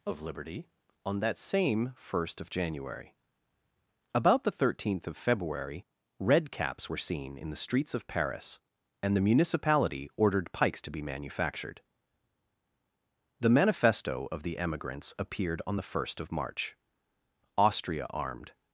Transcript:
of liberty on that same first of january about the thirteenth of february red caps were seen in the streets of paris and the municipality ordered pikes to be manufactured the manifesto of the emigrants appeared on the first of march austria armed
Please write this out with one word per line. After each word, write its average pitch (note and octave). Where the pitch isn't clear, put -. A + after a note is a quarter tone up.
of D#2
liberty D#2
on G2+
that G#2+
same B2+
first -
of -
january D2
about F3+
the G#3
thirteenth G#2+
of D#2
february D#2
red C#3+
caps -
were E2
seen C#2
in D#2
the D2+
streets -
of A#2
paris C2+
and G2+
the G2
municipality A2+
ordered G2
pikes -
to D2+
be D2+
manufactured C#2+
the A2+
manifesto A#2
of E2
the E2+
emigrants D2+
appeared F2
on -
the D#2+
first -
of D#2+
march -
austria F2+
armed C2